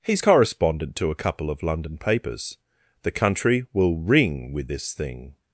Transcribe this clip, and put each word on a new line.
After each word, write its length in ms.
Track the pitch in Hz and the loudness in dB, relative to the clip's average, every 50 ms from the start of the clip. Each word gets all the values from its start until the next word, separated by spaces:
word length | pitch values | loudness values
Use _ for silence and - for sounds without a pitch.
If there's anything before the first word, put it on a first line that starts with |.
| _ | _
He's 180 | - 214 190 | 0 -2 2
correspondent 760 | - 214 185 143 117 - - _ 87 82 78 78 80 69 - | 6 6 8 8 6 4 2 _ 0 0 2 -2 -6 -8 -4
to 140 | - 92 80 | -4 -2 -2
a 60 | 76 | -2
couple 340 | - - 98 - - 80 76 | -2 -2 -4 -4 -2 -6 -6
of 120 | 73 71 | -6 -4
London 340 | - 82 80 80 78 78 78 76 | -2 -4 -4 -4 -6 -8 -10 -6
papers. 580 | - 107 113 120 - - 58 - - - - _ _ _ _ _ _ _ _ _ | -2 -2 -2 0 -2 -6 -10 -8 -12 -14 -16 _ _ _ _ _ _ _ _ _
The 80 | - - | -6 -6
country 540 | - - 110 101 98 - - 117 123 123 127 _ | -2 0 0 0 0 2 2 2 2 2 -2 _
will 240 | - 98 92 87 85 | 0 2 2 2 2
ring 560 | 82 80 92 131 156 131 87 71 67 60 64 | 0 0 4 4 4 4 2 -2 -6 -8 -6
with 180 | 71 73 67 | -8 -8 -6
this 260 | 64 71 67 - - | -6 -8 -8 -8 -12
thing. 420 | - - 76 67 62 62 64 69 69 _ _ _ | -8 -8 -8 -8 -8 -12 -16 -18 -20 _ _ _